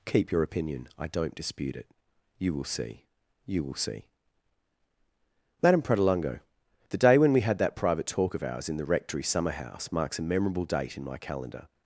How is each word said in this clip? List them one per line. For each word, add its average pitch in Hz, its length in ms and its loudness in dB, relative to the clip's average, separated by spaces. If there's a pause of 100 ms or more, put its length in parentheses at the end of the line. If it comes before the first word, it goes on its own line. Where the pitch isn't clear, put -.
"Keep - 260 2
your 82 120 4
opinion; 76 540 -4
I 76 100 -6
don't 82 280 -2
dispute - 400 -8
it. - 120 -14 (500)
You 92 160 0
will 69 100 -4
see; 57 420 -8 (400)
you 90 180 -2
will 67 120 -8
see. - 320 -8 (1500)
Madame 175 200 6
Pratolungo, 92 580 2 (500)
the - 80 -4
day 127 200 8
when 147 160 6
we 131 80 6
had 98 180 0
that 95 160 2
private 85 320 0
talk 92 260 0
of 78 100 -4
ours 62 240 -6
in 78 100 -2
the 76 80 -4
rectory 76 380 -2
summer 85 280 0
house, 67 400 -10
marks 80 280 -2
a - 20 -6
memorable 90 440 -2
date 71 320 -4
in 69 60 -10
my 65 140 -8
calendar. 64 500 -10 (180)